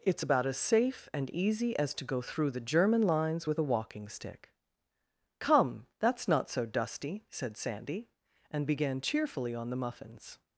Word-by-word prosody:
It's 190 -3 +1
about 135 -3 +3
as 135 -1 -1
safe 240 - +2
and 140 -3 -3
easy 215 +7 0
as 145 -2 0
to - - -5
go 130 -1 -2
through 145 +2 -1
the 125 - -5
German 180 - +4
lines 160 -3 +2
with 155 +1 0
a 160 - +3
walking 110 -5 -3
stick." - - -12 0.9
"Come, 110 - +4
that's 240 +1 +1
not 155 -7 +3
so 120 -3 -1
dusty," 140 - -4
said 120 -7 -6
Sandy, 145 - -5 0.4
and 150 -2 -2
began 140 -3 0
cheerfully 145 - -1
on 120 0 -5
the 125 - -3
muffins. 120 -3 -8
145 Hz, 170 wpm, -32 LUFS, 125-180 Hz, 0.9 s, German